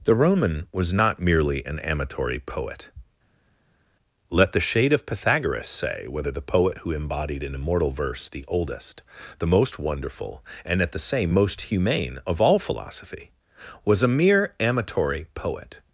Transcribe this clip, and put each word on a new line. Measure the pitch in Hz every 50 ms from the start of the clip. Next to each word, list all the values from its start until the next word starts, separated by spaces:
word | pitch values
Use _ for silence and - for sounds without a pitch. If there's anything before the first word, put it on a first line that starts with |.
| -
The | - 113
Roman | 113 143 175 196 185 135 90 78 73 - _ -
was | 95 92 85
not | 92 101 110 110 - -
merely | 87 90 85 80 76 71 71 67 -
an | - 76 -
amatory | - 78 78 73 69 67 - - 65 62 64 64 -
poet: | - - - 62 - 64 - - - _ - - _ _ _ _ _ _ _ _ _ _ _ _ _ _ _ _ _ _ _ _ _ _ _ _ _
let | 82 85 95 92
the | - -
shade | 80 - - 113 123 139
of | 147 139 -
Pythagoras | - 113 98 - 107 127 151 127 76 67 57 - -
say | - - - 64 50 - - 58
whether | 67 78 73 71
the | 67 - - -
poet | - 92 90 95 - -
who | - 85
embodied | 78 76 76 71 71 73 76 73 71 69
in | 71 69 67
immortal | 67 69 82 87 87 80 71
verse | 67 71 73 65 64 - - -
the | - 69 67
oldest, | - - 90 85 - 64 - - - - - _ _ - - - - - _
the | 87 82
most | 90 98 135 - - -
wonderful | 73 78 73 69 69 67 - - - 50 - - _ - - - -
and | - 87 95
at | 90 82
the | - 82
same | - - 139 131 98 82
most | 85 98 101 101 - - - -
humane | 110 92 92 110 151 110 78 62 65 64 -
of | - 87 78
all | 110 135 190 196
philosophy | - - 62 55 50 - - - - - - - - _ _ _ _ _ _ - - - - - _
was | - 104 95 123
a | 120
mere | 123 143 170 190 101 98 101 - _ _
amatory | 110 117 123 123 107 - - 98 80 69 71 73 78 _ _
poet. | - - 85 67 50 - - - - _ _